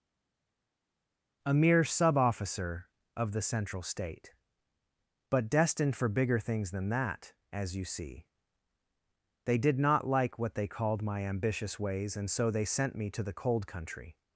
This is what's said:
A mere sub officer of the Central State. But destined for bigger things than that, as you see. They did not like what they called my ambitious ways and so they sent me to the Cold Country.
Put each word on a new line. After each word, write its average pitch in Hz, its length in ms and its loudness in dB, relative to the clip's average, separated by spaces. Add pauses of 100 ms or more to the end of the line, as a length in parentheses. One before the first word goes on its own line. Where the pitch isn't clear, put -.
(1400)
A 139 120 2
mere 165 280 6
sub 160 340 4
officer 98 720 0 (280)
of 110 160 0
the 104 100 -2
Central 101 400 -4
State. - 500 -8 (960)
But 117 220 2
destined 147 460 2
for 123 120 0
bigger 120 300 2
things 107 320 -2
than 95 200 -2
that, 117 440 -4 (180)
as 95 240 -4
you 95 80 -2
see. 73 440 -10 (1200)
They 120 120 2
did 135 220 2
not 147 260 2
like 131 320 0
what 113 160 -2
they 104 140 -2
called 107 340 -2
my 101 240 -2
ambitious 98 540 -2
ways 101 360 -2
and 101 140 -4
so 117 220 0
they 107 120 0
sent 135 300 -2
me 107 160 -4
to 107 140 -4
the 98 100 -4
Cold 117 320 -2
Country. 82 520 -12 (180)